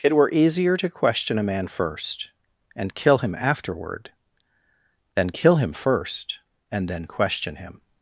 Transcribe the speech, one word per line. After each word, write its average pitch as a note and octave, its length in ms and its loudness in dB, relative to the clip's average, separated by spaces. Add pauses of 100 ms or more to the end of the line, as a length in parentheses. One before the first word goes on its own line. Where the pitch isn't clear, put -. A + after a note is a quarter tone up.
It D3+ 120 4
were D3 160 6
easier F3 460 2
to F#3 120 -4
question A#2+ 500 0
a G#2+ 60 0
man F#2+ 240 -2
first - 640 -6 (460)
and G2 180 -6
kill C#3 240 4
him G2+ 160 -2
afterward, F2 800 -6 (1040)
than F2+ 160 0
kill E3+ 240 4
him G2 180 0
first - 680 -4 (300)
and G2 180 -4
then E2+ 180 -6
question - 500 -2
him. - 260 -16 (200)